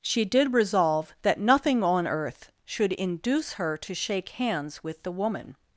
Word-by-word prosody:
She 225 -3 +1
did 265 +6 +3
resolve 175 -9 +2
that - - +2
nothing 260 +2 +4
on 175 -1 +2
earth 155 -1 -5
should 205 -4 -1
induce 190 - -2
her 160 -5 -3
to 185 - -9
shake 185 +1 -3
hands 165 -12 -4
with 160 0 -9
the 180 - -6
woman. 200 +3 -4
190 Hz, 165 wpm, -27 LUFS, 165-235 Hz, -, nothing